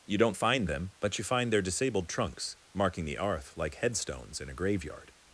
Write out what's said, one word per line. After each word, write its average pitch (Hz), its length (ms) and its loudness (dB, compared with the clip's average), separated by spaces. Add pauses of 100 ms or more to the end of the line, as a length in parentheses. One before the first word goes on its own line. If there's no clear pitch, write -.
You 101 120 0
don't 113 200 6
find 123 320 2
them, 76 320 -2
but 101 180 0
you 90 60 -4
find 123 280 2
their 104 100 6
disabled 95 460 0
trunks, - 480 -4 (180)
marking 92 320 2
the 73 120 -4
'arth 87 400 -4
like 80 180 -2
headstones 69 640 -4
in 67 100 -10
a 67 40 -10
graveyard. 92 580 -2 (220)